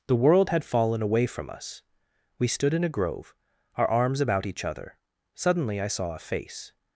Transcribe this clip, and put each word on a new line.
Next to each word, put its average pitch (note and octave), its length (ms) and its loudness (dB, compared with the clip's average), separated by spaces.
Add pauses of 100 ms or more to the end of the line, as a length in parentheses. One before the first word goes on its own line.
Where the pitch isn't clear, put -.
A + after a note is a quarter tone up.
"The B2+ 80 4
world E3 340 4
had E3 160 -2
fallen A2+ 360 0
away A2 240 2
from D2+ 240 -8
us. - 320 -14 (580)
We B2 80 2
stood C#3+ 260 0
in E3+ 100 0
a F3 60 0
grove, F#2+ 460 -4 (400)
our A#2+ 120 2
arms B2+ 340 2
about G2+ 240 0
each G2 200 -6
other. - 320 -8 (380)
Suddenly D3 440 0
I G2 80 -2
saw F2 280 -4
a - 40 -12
face. - 540 -8 (220)